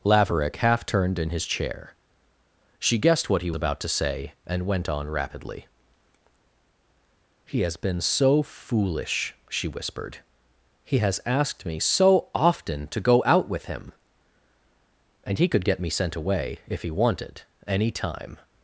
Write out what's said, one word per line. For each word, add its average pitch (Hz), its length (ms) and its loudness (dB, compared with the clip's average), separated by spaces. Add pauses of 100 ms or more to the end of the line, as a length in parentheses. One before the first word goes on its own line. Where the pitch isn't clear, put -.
Laverick 90 540 4
half 117 280 2
turned 92 340 0
in 82 100 -2
his 80 160 -4
chair. - 500 -6 (840)
She - 180 0
guessed 156 320 2
what 90 140 2
he 87 100 -2
about 76 260 -2
to - 80 -6
say, 69 460 -4 (120)
and 90 200 -2
went 95 220 -2
on 73 200 -2
rapidly. 71 580 -6 (1800)
"He - 160 -2
has 87 160 0
been 90 240 -2
so 139 440 2
foolish," - 920 -2 (140)
she - 180 -6
whispered. - 520 -8 (680)
"He 139 140 0
has 104 280 0
asked 135 400 -2
me 82 140 -4
so - 540 4
often 95 540 0
to - 120 -4
go 123 260 4
out 151 220 4
with 98 180 -4
him. 69 260 -8 (1300)
And 98 160 -2
he 180 80 4
could 98 160 2
get 92 160 2
me 85 100 -2
sent 87 240 -2
away, 76 540 -2
if - 140 -4
he 87 100 -4
wanted, 101 500 -2 (240)
any 101 240 0
time. - 480 -8 (260)